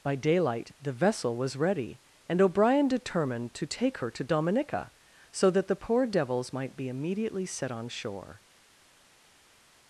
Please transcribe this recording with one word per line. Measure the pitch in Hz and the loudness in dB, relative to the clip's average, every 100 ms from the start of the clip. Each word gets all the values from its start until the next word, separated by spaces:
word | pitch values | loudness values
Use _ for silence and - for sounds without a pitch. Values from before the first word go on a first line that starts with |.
By | 139 | -2
daylight | 139 151 180 151 117 - - | 0 2 4 2 0 -8 -8
the | 143 | -8
vessel | 123 185 220 123 117 | 2 2 2 -2 -2
was | 131 | -4
ready, | 131 165 185 104 - _ _ | 0 0 0 -4 -10 _ _
and | - 175 | -2 4
O'Brien | 196 190 220 277 277 | 4 6 4 6 4
determined | 254 - 180 139 117 120 | 2 -2 -2 0 -2 -6
to | - 156 | -6 -8
take | - 262 - | -2 -2 -2
her | 117 | -6
to | - | -6
Dominica, | 139 156 160 226 302 90 - _ _ - - | -2 0 2 0 0 -6 -6 _ _ -20 -14
so | - 190 | 2 4
that | 185 190 | 4 0
the | |
poor | 196 - 233 | -4 0 0
devils | 262 190 127 123 127 | 2 0 0 -2 -2
might | 131 131 - | -6 -6 -6
be | 131 | -6
immediately | 127 156 196 220 190 185 | -4 -4 -2 -4 -4 -6
set | - 131 | -6 -6
on | 117 117 | -6 -8
shore. | - 113 98 - 92 _ _ _ _ _ _ _ _ _ _ _ _ _ _ | -8 -8 -8 -12 -18 _ _ _ _ _ _ _ _ _ _ _ _ _ _